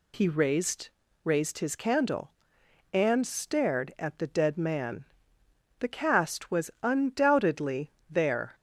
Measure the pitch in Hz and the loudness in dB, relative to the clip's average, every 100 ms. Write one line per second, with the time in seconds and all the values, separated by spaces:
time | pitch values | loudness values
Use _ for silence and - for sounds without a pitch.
0 | _ - 190 151 143 147 185 - - _ | _ 0 0 4 2 2 -2 -6 -12 _
1 | _ _ 165 147 151 - 151 - 226 269 | _ _ 0 0 0 -4 -6 -4 0 0
2 | 262 143 - _ _ _ _ _ _ 190 | 0 -4 -8 _ _ _ _ _ _ 0
3 | 214 240 240 - - 302 240 127 131 - | 2 2 -2 -8 -4 0 0 0 -4 -6
4 | 156 - 156 - 156 151 160 151 120 - | -8 -6 -4 0 0 0 -2 -2 -6 -8
5 | - _ _ _ _ _ _ _ 247 - | -14 _ _ _ _ _ _ _ -8 -4
6 | 311 214 165 - - 175 160 _ 233 269 | 2 2 2 -8 -4 -4 -4 _ -2 0
7 | 269 262 285 285 196 151 143 131 151 _ | 0 2 4 6 4 0 -4 -4 -8 _
8 | _ 165 156 120 113 - | _ 0 0 0 -4 -10